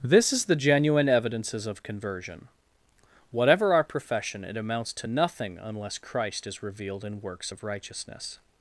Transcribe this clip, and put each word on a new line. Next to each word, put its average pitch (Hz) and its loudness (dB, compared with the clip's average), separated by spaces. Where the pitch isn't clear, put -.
This 180 6
is 254 0
the 175 4
genuine 147 4
evidences 113 2
of 104 -8
conversion. 98 -8
Whatever 156 6
our 160 6
profession, - -4
it 98 -8
amounts 113 -4
to - -10
nothing 117 -2
unless 104 -8
Christ - -6
is - -10
revealed 98 -8
in 104 -8
works 95 -10
of - -12
righteousness. - -10